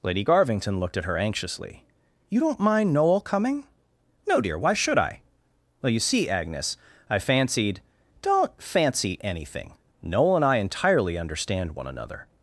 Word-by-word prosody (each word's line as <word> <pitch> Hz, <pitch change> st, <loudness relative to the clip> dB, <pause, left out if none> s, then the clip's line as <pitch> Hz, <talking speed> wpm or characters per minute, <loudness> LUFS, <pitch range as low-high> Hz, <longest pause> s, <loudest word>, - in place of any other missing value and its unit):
Lady 90 Hz, +2 st, -1 dB
Garvington 105 Hz, -, +3 dB
looked 90 Hz, +1 st, -5 dB
at 90 Hz, -, -3 dB
her 85 Hz, -2 st, -2 dB
anxiously. 105 Hz, +2 st, -5 dB, 0.4 s
"You 230 Hz, +5 st, 0 dB
don't 305 Hz, -4 st, 0 dB
mind 215 Hz, -4 st, +3 dB
Noel 165 Hz, +6 st, +4 dB
coming?" 250 Hz, +9 st, -2 dB, 0.6 s
"No, 390 Hz, -, +4 dB
dear. -, -, -3 dB
Why -, -, +2 dB
should -, -, +1 dB
I?" -, -, +1 dB, 0.6 s
"Well 130 Hz, -, +1 dB
you 115 Hz, -, +1 dB
see, -, -, +2 dB
Agnes, -, -, -3 dB, 0.3 s
I -, -, +1 dB
fancied" 125 Hz, -8 st, +1 dB, 0.4 s
"Don't 390 Hz, -4 st, +1 dB
fancy 130 Hz, -, 0 dB
anything. 85 Hz, -8 st, -8 dB, 0.3 s
Noel 175 Hz, -, +3 dB
and 150 Hz, -, +3 dB
I 135 Hz, -1 st, +4 dB
entirely 100 Hz, -, +1 dB
understand 85 Hz, +1 st, -4 dB
one 65 Hz, -1 st, -9 dB
another." 65 Hz, -, -12 dB
120 Hz, 155 wpm, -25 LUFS, -, 0.6 s, Noel